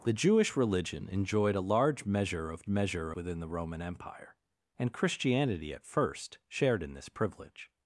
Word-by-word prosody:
The 115 - +2
Jewish 200 - +5
religion 95 - 0
enjoyed 100 +2 +2
a 100 - +1
large 115 +6 +2
measure 95 -5 0
of 80 +1 -10
measure 95 -5 0
within 90 -1 -6
the 80 - -8
Roman 85 0 -6
Empire, 90 0 -11 0.4
and 125 0 -2
Christianity 130 - +1
at - - -15
first - - -2
shared - - +2
in 70 - -10
this 70 - -13
privilege. - - -6
100 Hz, 160 wpm, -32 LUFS, 85-120 Hz, 0.4 s, Jewish